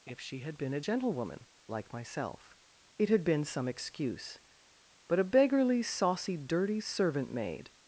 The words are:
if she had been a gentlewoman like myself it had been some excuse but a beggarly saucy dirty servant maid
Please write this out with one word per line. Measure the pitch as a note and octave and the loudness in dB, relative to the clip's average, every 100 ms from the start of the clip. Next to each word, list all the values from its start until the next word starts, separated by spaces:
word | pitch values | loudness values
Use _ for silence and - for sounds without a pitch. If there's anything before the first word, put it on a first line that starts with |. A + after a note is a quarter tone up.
if | - A#2+ | -12 -12
she | - C3+ | -8 -8
had | C#3+ D#3 | -8 -4
been | C3+ | -2
a | C#3 | -2
gentlewoman | E3+ B3 B3 C#3 G2+ - - _ - | 0 0 0 0 -4 -6 -16 _ -8
like | A2 - | -6 -6
myself | A#2+ A#2 - A2 - - - _ _ _ - | -10 -8 -4 -4 -6 -18 -20 _ _ _ -2
it | G#3 | 2
had | G#3+ | 4
been | E3 D3+ | 4 2
some | D3+ C#3+ B2+ | 2 -2 -4
excuse | - - - C3+ F2+ - - - - _ _ _ _ - | -4 -10 -4 -4 -4 -10 -18 -20 -20 _ _ _ _ 0
but | F3 | 2
a | |
beggarly | F#3+ C4 C#4 C4+ B3+ B3 | 6 6 6 6 4 2
saucy | A3+ - F#3 F#3 - E3+ | 0 0 0 2 -4 -6
dirty | C3+ E3 G3 G#3+ | 0 0 0 -2
servant | - - F3+ C#3+ B2+ | -4 0 0 0 -4
maid | B2 G2 D2+ C#2 - | -4 -4 -6 -12 -20